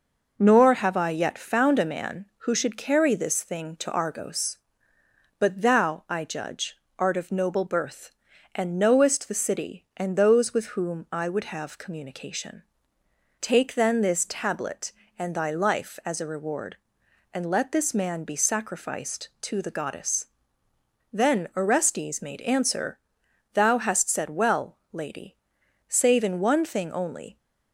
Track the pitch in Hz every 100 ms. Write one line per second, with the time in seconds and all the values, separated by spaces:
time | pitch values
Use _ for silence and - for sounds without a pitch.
0 | _ _ _ _ 208 220 262 247 190 185
1 | 170 160 165 - - 226 277 269 160 143
2 | - 180 202 _ - 226 247 214 - 294
3 | 311 190 160 - - 170 160 165 - 175
4 | 165 - - - - - _ _ _ _
5 | _ _ _ _ 202 190 226 247 170 156
6 | - 170 160 151 110 - - - _ -
7 | 185 180 175 185 185 190 185 170 139 -
8 | - _ _ - _ - 180 175 214 262
9 | 277 - - 208 - 190 - - _ -
10 | 190 185 208 233 233 233 220 - 175 170
11 | 165 170 170 190 - 160 151 - - 160
12 | 135 - - - - - _ _ _ _
13 | _ _ _ _ - 240 262 - 226 233
14 | 196 175 - - 214 180 113 - - _
15 | _ - 175 165 156 160 202 143 - -
16 | 175 165 160 156 156 151 101 - _ _
17 | _ _ _ 180 170 190 269 320 302 208
18 | 185 170 156 151 - 220 220 170 - 127
19 | 139 - - _ - 208 175 160 143 -
20 | - - - _ _ _ _ _ _ _
21 | _ 208 269 226 170 185 190 269 - -
22 | 151 147 151 143 - - - - - -
23 | _ _ _ _ _ - 214 240 214 185
24 | - - 156 151 226 165 - _ _ 165
25 | 147 - - _ _ _ _ _ _ -
26 | 247 247 214 180 202 302 320 214 170 175
27 | 175 - 67 _ _ _ _